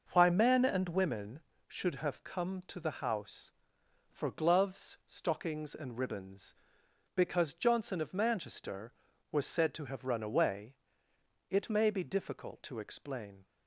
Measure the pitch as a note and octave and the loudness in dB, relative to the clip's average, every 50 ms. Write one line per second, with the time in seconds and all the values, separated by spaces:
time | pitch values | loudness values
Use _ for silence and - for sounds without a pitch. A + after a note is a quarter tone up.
0 | _ - - F3+ F3 F3+ F3 F3+ A3+ B3 B3+ B3+ B3 C4 - F#3 F#3+ E3+ D#3+ F#3 | _ 2 6 8 8 8 8 6 6 6 6 6 4 4 2 0 -2 0 2 2
1 | F#3+ D#3+ A#2+ G#2 G2+ G#2 B2 D#3 _ _ _ _ _ _ - - - F3+ C#3+ B2 | 2 2 0 -2 -4 -8 -10 -14 _ _ _ _ _ _ -10 -2 -2 -2 -2 0
2 | D#3 D3 - - _ - - F#3 F3 F#3 F#3+ F#3 - - - F3 D3 D#3+ - - | -4 -4 -4 -4 _ -8 -4 -4 -4 -4 -4 -6 -8 -10 -10 -4 -4 -4 -4 -2
3 | D3 B2 A2+ G#2 G2+ - - - - - _ _ _ _ _ _ _ _ _ _ | 0 0 0 0 -2 -8 -16 -18 -18 -20 _ _ _ _ _ _ _ _ _ _
4 | _ _ _ - - C3 - - D#3 E3 F3 F#3 G3 F#3+ F#3 - - - - _ | _ _ _ -4 -4 -4 -2 2 2 4 4 4 4 2 -2 -12 -14 -14 -16 _
5 | _ _ - - - F3+ D#3 - - E3 D#3 D3+ D3+ C#3+ - - D3 B2+ A#2 A#2 | _ _ -18 -4 -2 -2 -2 0 -2 -4 -4 -4 -6 -8 -8 -8 -8 -8 -2 -4
6 | C3 B2 A2+ G2+ F#2+ F#2+ G2 G2 - - _ _ _ _ _ _ _ _ _ _ | -2 -2 -2 -6 -6 -10 -14 -16 -18 -20 _ _ _ _ _ _ _ _ _ _
7 | _ _ _ - F3+ - - F3+ E3+ C#3+ - _ - A#3+ A#3 A#3 G#3+ - G3+ E3+ | _ _ _ 0 0 2 2 0 0 0 -2 _ 2 4 4 4 0 -2 -2 -2
8 | D#3 C#3 - F#3 G#3+ A#3 A#3 F#3+ - A2+ - - - - G2 G2 G#2+ A#2+ _ _ | -2 -2 0 0 2 2 2 0 -4 -8 -10 -8 -6 -6 -6 -6 -8 -12 _ _
9 | _ _ _ _ _ _ - D3 C#3 - - - E3 D#3 - - D3 A#2 C3+ B2 | _ _ _ _ _ _ 0 0 0 2 2 2 2 2 0 -4 -8 -6 -8 -6
10 | A#2+ C3 A#2+ A2+ A2 G#2+ A2+ D#3+ E3 A#2 G2 G2+ G#2 B2 - _ _ _ _ _ | -2 -2 0 0 0 0 2 4 4 4 2 -2 -8 -14 -18 _ _ _ _ _
11 | _ _ _ _ _ _ _ _ _ _ F3+ G3 - - G#3+ G#3 A3 G#3+ F#3 F#3+ | _ _ _ _ _ _ _ _ _ _ 0 0 0 2 2 2 2 2 2 0
12 | E3 C3 F#3 G3 - - B2+ - - A2 - _ - - C3+ A2+ G#2 - - - | -4 0 -2 -2 -2 -2 -8 -8 -8 -12 -12 _ -10 -8 -6 -6 -6 -6 -10 -12
13 | _ C#3+ C#3 B2 G#2+ G2+ G2 G2 F#2+ _ _ _ _ | _ -6 -6 -6 -6 -8 -12 -16 -20 _ _ _ _